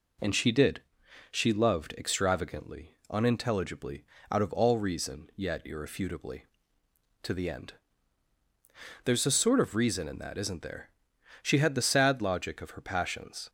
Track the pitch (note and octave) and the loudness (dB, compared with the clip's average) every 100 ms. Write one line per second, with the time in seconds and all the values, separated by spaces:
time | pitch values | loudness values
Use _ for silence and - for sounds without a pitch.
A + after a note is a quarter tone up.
0 | _ _ G#2+ - B2 A#2+ C#3+ - _ _ | _ _ -2 2 4 6 4 2 _ _
1 | _ - - - A#2 G#2 A2+ F2 D#2 - | _ -20 -8 0 2 4 4 2 -4 -8
2 | - - F#2+ F2+ E2 D#2 - D2 D#2+ _ | -4 0 2 2 -2 -8 -12 -16 -16 _
3 | _ G#2 A#2+ A#2+ B2+ G2+ E2 D#2+ C2 C#2+ | _ 0 2 2 0 -2 -2 -6 -10 -10
4 | _ - - G2+ G2 F2 A#2 A#2 G2+ D#2+ | _ -20 -2 0 0 2 2 4 0 -2
5 | - C#2 E2+ - F#2 D#2+ - D#2 D2+ - | -4 -8 -14 -6 -4 -4 -6 -8 -8 -4
6 | F#2 D#2 C2 C2 _ _ _ _ _ _ | -4 -4 -8 -12 _ _ _ _ _ _
7 | _ _ - F#2 F2 C2 - - _ _ | _ _ -6 -2 -2 -4 -12 -20 _ _
8 | _ _ _ _ _ _ _ - - - | _ _ _ _ _ _ _ -20 -20 -6
9 | - A#2+ C#3+ - A3 C4 G2+ G#2 A#2+ F#2 | 0 2 2 4 4 4 2 2 2 0
10 | D2 - - F#2 G2 E2+ - - - _ | -6 -8 -8 -6 -6 -6 -8 -12 -14 _
11 | _ _ _ - - C#3+ D#3 C3+ - C#3 | _ _ _ -8 0 4 4 2 2 6
12 | C3+ C3 G2 F2+ - E2+ E2 - - F#2 | 6 4 0 0 -4 -8 -12 -14 -4 -2
13 | F2 - - - - | -2 -6 -10 -14 -12